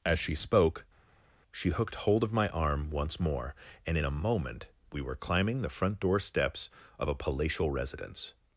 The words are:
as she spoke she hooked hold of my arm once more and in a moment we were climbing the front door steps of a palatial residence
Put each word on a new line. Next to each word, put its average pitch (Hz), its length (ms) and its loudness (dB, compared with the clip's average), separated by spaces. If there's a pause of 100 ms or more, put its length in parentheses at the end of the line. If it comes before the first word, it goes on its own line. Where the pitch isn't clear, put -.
as 85 140 2
she - 160 -2
spoke 82 520 4 (640)
she - 180 -2
hooked 107 260 -2
hold 107 280 4
of 110 100 0
my 107 160 2
arm 76 400 0
once 73 300 -2
more 71 360 -2 (300)
and 82 120 0
in 76 80 0
a 69 60 0
moment 76 580 -2 (240)
we 73 100 -6
were 65 140 -6
climbing 101 460 2
the 87 80 -2
front 98 300 -2
door 95 180 4
steps - 520 0 (280)
of 69 120 0
a 71 60 0
palatial 76 560 0
residence - 640 -4 (220)